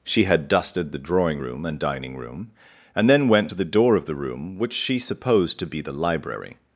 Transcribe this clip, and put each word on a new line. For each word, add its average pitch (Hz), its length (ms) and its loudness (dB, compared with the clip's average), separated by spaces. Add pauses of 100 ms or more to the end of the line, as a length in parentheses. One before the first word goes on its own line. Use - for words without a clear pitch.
She - 200 2
had 85 240 2
dusted 85 440 0
the 73 80 -6
drawing 82 400 0
room 67 280 -8
and 76 140 -6
dining 65 380 -4
room, 65 340 -12 (440)
and 110 140 4
then 139 200 6
went 104 220 4
to - 60 -10
the 92 100 -2
door 107 320 4
of 80 100 0
the 80 80 -4
room 69 440 -8
which 117 160 -4
she - 240 -2
supposed 110 600 0
to 90 80 -4
be 76 140 -6
the 71 120 -8
library. 69 640 -4 (200)